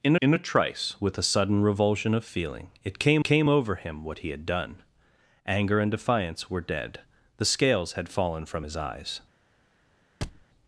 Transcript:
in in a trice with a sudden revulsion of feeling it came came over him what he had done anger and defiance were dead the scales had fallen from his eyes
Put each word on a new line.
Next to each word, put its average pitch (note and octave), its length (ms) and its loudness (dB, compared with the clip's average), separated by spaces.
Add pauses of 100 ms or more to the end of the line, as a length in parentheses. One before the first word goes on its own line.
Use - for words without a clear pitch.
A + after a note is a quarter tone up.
in D3 180 6
in C#3 120 6
a E3 60 4
trice - 600 0
with G2 180 -2
a F#2 60 -2
sudden G2+ 400 2
revulsion G#2 500 2
of A2+ 120 -2
feeling D#2 460 -8 (120)
it - 160 -8
came D3+ 260 4
came D3+ 260 4
over B2+ 280 2
him D#2 260 -10
what D#2 180 -8
he D#2+ 100 -6
had D2 140 -10
done F2 380 -4 (640)
anger G2+ 320 2
and G#2 100 2
defiance G#2 640 -2
were F#2 100 -2
dead D2 380 -6 (380)
the - 80 -2
scales G#2 480 2
had E2+ 160 -6
fallen E2 360 -2
from D#2 200 -8
his D2+ 120 -10
eyes C#2 460 -8 (1500)